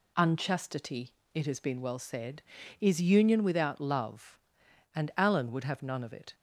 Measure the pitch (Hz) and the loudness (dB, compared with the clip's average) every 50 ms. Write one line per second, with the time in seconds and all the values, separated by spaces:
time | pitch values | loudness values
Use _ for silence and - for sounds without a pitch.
0 | _ _ _ - 175 165 165 156 - - 185 175 - - - 139 - - 143 120 | _ _ _ 2 4 4 2 0 0 -2 -2 -4 -4 -8 -8 -8 -8 -6 -8 -8
1 | 127 - _ _ _ _ _ 160 143 147 131 - - 139 127 127 127 123 123 123 | -8 -10 _ _ _ _ _ -4 -4 -4 -4 -4 -4 -4 -4 -4 -6 -6 -6 -6
2 | - - - 123 113 123 143 151 _ _ - - - - - _ 214 202 180 151 | -8 -10 -8 -8 -8 -10 -12 -14 _ _ -20 -20 -18 -18 -8 _ 2 2 2 4
3 | 175 175 196 208 214 220 226 220 208 190 170 170 156 143 139 - 147 139 143 135 | 4 6 6 8 8 6 4 4 2 2 2 2 0 0 -2 -4 -4 -2 -2 -2
4 | 113 110 107 113 - - - _ _ _ _ _ _ _ _ _ _ _ _ 160 | -2 -4 -10 -16 -20 -20 -20 _ _ _ _ _ _ _ _ _ _ _ _ -6
5 | 151 147 - - 190 208 202 156 123 117 117 135 127 143 139 - 139 135 131 127 | -6 -4 0 2 2 2 2 2 0 -2 -6 -6 -6 -6 -8 -6 -6 -6 -6 -6
6 | 120 110 - - - - - _ | -6 -10 -12 -16 -18 -20 -20 _